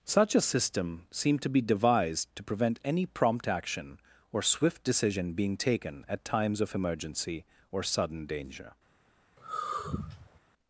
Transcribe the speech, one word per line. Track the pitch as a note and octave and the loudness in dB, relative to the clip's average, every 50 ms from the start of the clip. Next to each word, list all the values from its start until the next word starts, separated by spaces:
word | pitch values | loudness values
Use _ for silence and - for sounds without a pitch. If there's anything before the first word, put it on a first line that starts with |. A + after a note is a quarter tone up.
| _ | _
Such | - - G3+ G#3+ G#3 - | 4 6 6 6 6 4
a | A3+ | 2
system | - - - B2+ - - - G#2 F2 F2 E2+ E2 F2 _ | 2 4 0 0 0 0 0 -2 -2 -2 -6 -10 -14 _
seemed | - - - D3 D3 C#3 - | -10 -2 2 2 2 2 0
to | C3+ | 2
be | C3 C3+ | 2 2
devised | A#2 G#2+ A2 F#2+ A2+ A#2+ A#2+ A2 F2+ E2 D#2+ - - _ _ | 4 4 2 4 6 6 6 6 4 2 0 -4 -6 _ _
to | - G2+ | -14 -6
prevent | - G#2+ G2 A#2+ A#2 A#2 - - | -6 0 2 2 0 0 -2 -4
any | C#3 D#3 F3+ F#3 | -2 -2 -2 -2
prompt | - _ - C3+ A#2 A2+ A#2+ - | -4 _ 2 4 4 4 2 0
action | A#2 F#2+ F2 - - - - C#2+ C#2 C#2 - _ _ - _ _ _ | -2 -2 -2 -2 -6 -8 -8 -8 -12 -16 -20 _ _ -20 _ _ _
or | - G#2+ | -4 0
swift | - - - - C#3+ E3+ - - _ | 0 0 2 4 2 2 0 0 _
decision | C3 A#2+ - - G#2+ F#2+ G2 F2+ F2 E2 | 0 2 2 2 2 2 0 -2 -2 0
being | F#2+ G2+ G2 G2 | 0 0 0 0
taken | - - C3 A#2+ A2 - E2 C#2+ C#2+ - - | 0 0 0 0 0 -2 -8 -10 -10 -8 -8
at | G2 - _ | -8 -8 _
times | - - A2 G#2+ G#2+ G#2 G2+ | -2 0 2 2 0 2 0
of | G#2+ - - | -2 -2 0
emergency | G2 F#2 F2 E2 D#2 E2 D#2+ D2+ - - F#2+ E2+ D#2 - _ _ _ _ _ | -2 -2 -2 -2 -4 -6 -8 -6 -6 -6 -6 -6 -8 -10 _ _ _ _ _
or | - F#2+ | -6 -4
sudden | F#2 - - - F#2 D#2+ D#2+ D#2+ D#2 | -2 -2 -2 -2 -2 -2 -4 -8 -6
danger. | D2 D#2 D2 C#2+ C2 C2 - - - - _ _ _ _ _ _ _ _ _ _ _ _ - - C6+ C6+ C6+ - - - - - - - - - - - - - - _ - _ _ _ _ _ | -6 -6 -8 -8 -10 -14 -16 -16 -18 -20 _ _ _ _ _ _ _ _ _ _ _ _ -20 -14 -10 -8 -8 -6 -6 -6 -6 -6 -6 -6 -6 -6 -10 -12 -16 -20 -20 _ -20 _ _ _ _ _